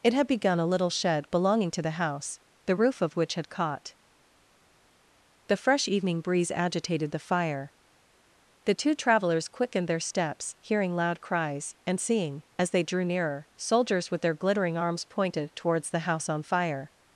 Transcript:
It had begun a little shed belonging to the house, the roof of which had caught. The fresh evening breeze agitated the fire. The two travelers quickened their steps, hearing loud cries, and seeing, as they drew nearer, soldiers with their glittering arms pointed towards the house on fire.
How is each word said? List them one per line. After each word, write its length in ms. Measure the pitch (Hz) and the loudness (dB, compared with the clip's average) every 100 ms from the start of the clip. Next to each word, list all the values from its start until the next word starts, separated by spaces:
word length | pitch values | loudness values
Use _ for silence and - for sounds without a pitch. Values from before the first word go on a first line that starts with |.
It 100 | 233 | 4
had 100 | 254 | 4
begun 340 | 269 240 196 170 | 2 2 4 2
a 60 | |
little 240 | 165 185 180 | 2 2 0
shed 400 | - 180 156 - | 0 0 0 0
belonging 400 | 175 185 220 175 | 2 2 2 0
to 100 | - | -2
the 200 | 160 160 | -4 -2
house, 380 | 165 143 - - _ _ | -4 -4 -10 -14 _ _
the 100 | - | -2
roof 280 | 185 240 - | 2 2 2
of 120 | 165 | -2
which 200 | - 160 | 0 -2
had 140 | - 160 | -2 -8
caught. 440 | - 165 139 - _ _ _ _ _ _ _ _ _ _ _ _ _ _ _ - | -4 -4 -4 -10 _ _ _ _ _ _ _ _ _ _ _ _ _ _ _ -2
The 100 | 202 | 0
fresh 300 | - 277 - | 2 2 2
evening 340 | 196 185 165 | 0 0 -2
breeze 280 | 170 180 175 | 0 0 0
agitated 640 | - 175 170 - 160 151 | 0 -2 -2 -2 -2 -2
the 80 | 156 | -4
fire. 540 | - 180 170 143 139 _ _ _ _ _ _ _ _ _ | -2 0 0 -4 -8 _ _ _ _ _ _ _ _ _
The 80 | - | 0
two 220 | 196 294 | 2 0
travelers 520 | 302 254 220 180 165 - | 0 4 4 4 0 -2
quickened 400 | - - 190 175 | -4 -2 0 0
their 120 | 165 | -2
steps, 560 | - 196 160 - - - | -2 -2 -2 -4 -10 -12
hearing 360 | - 214 185 | -2 0 0
loud 260 | 175 170 170 | 0 -2 -2
cries, 540 | - 175 156 143 - - | -2 -2 0 -4 -8 -8
and 140 | - 185 | -4 -2
seeing, 440 | - 226 160 139 - - | 0 0 0 -6 -10 -2
as 140 | 180 | 0
they 120 | 185 | 2
drew 220 | 165 185 | 0 0
nearer, 420 | 180 180 165 143 - - | 0 0 -2 -4 -12 -12
soldiers 520 | - 226 247 185 - | 2 2 4 0 0
with 120 | 175 | -2
their 140 | 170 | 0
glittering 420 | 156 185 202 180 165 | 0 0 2 0 0
arms 280 | 170 170 | -2 -4
pointed 500 | - - 185 165 147 | -6 -2 -2 -2 -6
towards 360 | - 170 165 - | -4 0 0 0
the 140 | 170 | -4
house 240 | 175 160 - | -2 -2 -2
on 120 | 151 | -4
fire. 500 | 151 180 170 139 131 _ _ | 0 0 0 -4 -8 _ _